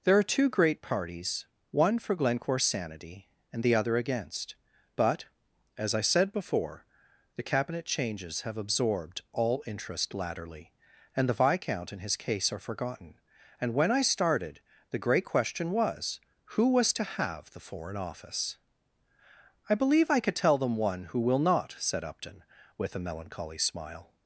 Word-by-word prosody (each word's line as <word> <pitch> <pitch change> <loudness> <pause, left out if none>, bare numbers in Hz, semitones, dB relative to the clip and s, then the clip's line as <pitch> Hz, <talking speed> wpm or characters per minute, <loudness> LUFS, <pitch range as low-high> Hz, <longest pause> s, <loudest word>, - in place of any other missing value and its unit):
"There 190 +1 +7
are 205 - +7
two 275 +7 +3
great 165 -10 +3
parties, 85 0 -3 0.2
one 180 +11 +4
for 210 -3 -2
Glencore's 130 -2 +1
sanity 85 +2 -4 0.2
and 115 - -4
the 120 0 +5
other 115 +1 +2
against; 120 -3 -4 0.4
but, - - +2 0.5
as 105 -1 -1
I 110 - +1
said 180 - +4
before, 205 -3 -3 0.5
the - - -6
cabinet 165 +5 -1
changes 105 - -3
have 110 -1 -7
absorbed 105 -4 0
all 115 +3 0
interest 105 -2 -4
latterly, 85 -4 -8 0.4
and 130 -1 +2
the - - +3
Viscount 130 - +1
and 100 -2 -11
his 105 0 0
case 105 -4 0
are 105 - -5
forgotten; 115 -6 -8 0.4
and 120 -2 -2
when 150 - +4
I 270 - +4
started, 270 - +2 0.3
the - - -3
great - - +2
question 170 -2 0
was, 225 +1 -1 0.3
who 230 +4 +5
was 250 -3 +5
to - - -1
have - - -5
the - - -16
Foreign - - -10
Office." - - -5 1.1
"I 210 - +4
believe 300 +8 +4
I 275 -5 +5
could 200 -5 -1
tell 145 - +5
them 125 -4 -1
one 95 -4 -1
who 125 - -3
will 125 +3 +3
not," 180 +4 +2
said - - -1
Upton, - - -12 0.3
with - - -5
a - - -3
melancholy 80 -2 -8
smile. - - -2
120 Hz, 160 wpm, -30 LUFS, -, 1.1 s, There